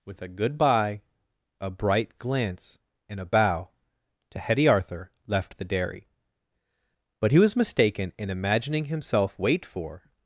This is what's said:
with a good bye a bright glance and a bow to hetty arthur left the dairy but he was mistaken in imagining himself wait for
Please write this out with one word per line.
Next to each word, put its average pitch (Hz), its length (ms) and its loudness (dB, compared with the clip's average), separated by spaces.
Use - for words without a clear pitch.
with 98 160 -14
a 92 60 -10
good 104 300 -4
bye 110 440 2
a 95 100 -6
bright 101 480 0
glance 120 640 -4
and 101 120 -10
a 92 60 -8
bow 90 440 2
to - 80 -10
hetty 131 280 2
arthur 95 440 2
left 98 300 -2
the 98 80 -6
dairy 92 420 -4
but 110 120 2
he 147 80 8
was 208 160 4
mistaken 107 640 0
in 101 120 -6
imagining 117 560 -2
himself 135 520 -2
wait 120 280 0
for 80 460 -12